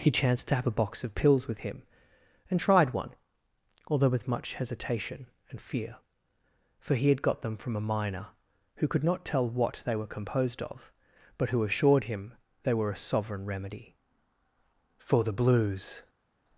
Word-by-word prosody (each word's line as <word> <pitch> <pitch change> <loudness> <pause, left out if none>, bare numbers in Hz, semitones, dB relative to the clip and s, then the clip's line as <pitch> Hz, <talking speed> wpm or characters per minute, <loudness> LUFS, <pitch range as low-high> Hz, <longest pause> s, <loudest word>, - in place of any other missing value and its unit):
He 155 - +6
chanced 125 -3 +3
to 140 - +3
have 125 - -2
a 120 -4 -1
box 110 +2 -1
of 120 -5 -5
pills 140 -1 +4
with 115 - -5
him, - - -8 0.7
and 180 -2 +2
tried 175 -7 +6
one, - - -5 0.7
although 140 -3 +4
with 125 +1 -1
much 120 - -3
hesitation 120 0 -5 0.2
and - - -12
fear, - - -6 0.8
for 145 - 0
he 140 +4 +3
had 140 -1 +4
got - - 0
them 110 -1 -5
from 120 -1 -5
a 105 - -3
miner 105 -2 -3 0.5
who 150 - +1
could 145 - -1
not 180 +2 0
tell 130 -5 +1
what 120 0 -1
they 115 -3 0
were 110 0 -5
composed 120 +5 -3
of, - - -11 0.4
but 125 - 0
who 120 -3 +1
assured 140 +4 +5
him 110 0 -7 0.3
they 125 - +2
were 110 -2 0
a 100 - -5
sovereign 100 -1 -1
remedy 100 +1 -9 1.0
for 115 - +2
the 110 - -1
blues! 115 -5 +2
120 Hz, 175 wpm, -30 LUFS, 105-130 Hz, 1.0 s, He